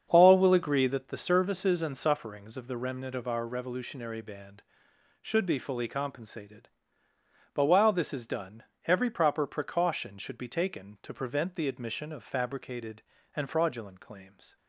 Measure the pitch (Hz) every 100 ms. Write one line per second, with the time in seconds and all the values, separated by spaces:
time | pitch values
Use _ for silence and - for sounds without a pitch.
0 | _ 170 185 190 185 180 165 139 131 131
1 | - 127 - 180 185 196 196 175 160 135
2 | 160 147 113 104 104 127 120 120 127 131
3 | 131 127 120 117 117 123 127 123 120 139
4 | 117 113 107 98 101 101 _ _ _ _
5 | _ _ - 220 180 139 - 123 117 139
6 | 143 127 110 113 104 104 _ _ _ _
7 | _ _ _ _ _ - 143 185 220 175
8 | 147 135 113 120 95 110 - _ - 180
9 | 240 - 156 151 147 - 139 - 175 -
10 | 104 98 - 120 120 - 185 104 98 107
11 | - 131 123 143 180 180 147 123 117 -
12 | 151 147 - 131 123 135 - 123 117 110
13 | _ _ _ - 139 160 165 123 104 92
14 | - 101 95 101 - -